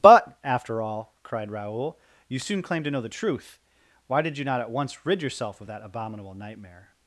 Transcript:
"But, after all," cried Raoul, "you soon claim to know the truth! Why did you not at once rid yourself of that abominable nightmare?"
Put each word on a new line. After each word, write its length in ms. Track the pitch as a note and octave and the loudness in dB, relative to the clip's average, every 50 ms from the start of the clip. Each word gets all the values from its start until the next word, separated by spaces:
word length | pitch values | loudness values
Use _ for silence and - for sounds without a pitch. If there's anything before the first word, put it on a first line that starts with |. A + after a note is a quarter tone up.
"But, 360 | - G3+ A#3 G#3+ - - - _ - | 12 12 12 12 8 0 -20 _ -2
after 380 | C#3+ B2+ A#2+ - - A2+ A2+ | -2 -2 -2 -2 -4 -6 -4
all," 340 | A2 G#2+ G#2+ G#2+ A2 - _ _ _ | -4 -4 -6 -8 -10 -12 _ _ _
cried 280 | - - A2+ G#2+ G2+ | -8 -8 -8 -8 -8
Raoul, 480 | G#2 G#2 G#2 G#2 G#2+ A#2 C3+ D#3+ D#3+ _ _ _ - - _ | -10 -10 -8 -8 -6 -6 -6 -8 -10 _ _ _ -20 -20 _
"you 120 | _ B2+ C3 | _ -10 -8
soon 220 | - - G#3 F#3+ | -6 -4 -4 -4
claim 220 | F3 - F3+ D#3+ D3 | -4 -4 -6 -4 -4
to 80 | D3 | -4
know 100 | C#3+ C3+ | -4 -4
the 80 | A2+ | -6
truth! 520 | A2 - - A#3 G#3+ C#3+ - - - - _ _ _ _ _ _ _ _ _ _ | -8 -8 -4 -4 -4 -4 -4 -8 -16 -20 _ _ _ _ _ _ _ _ _ _
Why 140 | - - D3+ | -2 -2 0
did 160 | D#3+ E3 C#3+ | 0 -2 -6
you 60 | C#3+ C#3 | -6 -4
not 160 | C#3 C3 B2 | -4 -4 -4
at 100 | A#2 A2+ | -4 -4
once 360 | A#2 C3+ C#3+ B2+ - - - | -4 -4 -4 -6 -8 -8 -2
rid 160 | D3+ G3 F#3 | -2 -2 -2
yourself 380 | D3+ C3 - - B2 G#2 G2 - | -2 -8 -6 -6 -8 -8 -8 -12
of 60 | G#2+ | -16
that 160 | G2+ G#2+ G#2 | -16 -14 -14
abominable 520 | G#2+ G#2 F#2 A2+ A2 A2 G#2+ G#2 G2+ F#2+ F#2+ | -14 -12 -10 -8 -8 -8 -10 -12 -14 -16 -14
nightmare?" 560 | G2 G#2 G#2+ A2 G#2 G2+ F2+ F2 F2+ F#2+ - _ _ _ | -14 -14 -14 -14 -16 -20 -20 -20 -20 -20 -20 _ _ _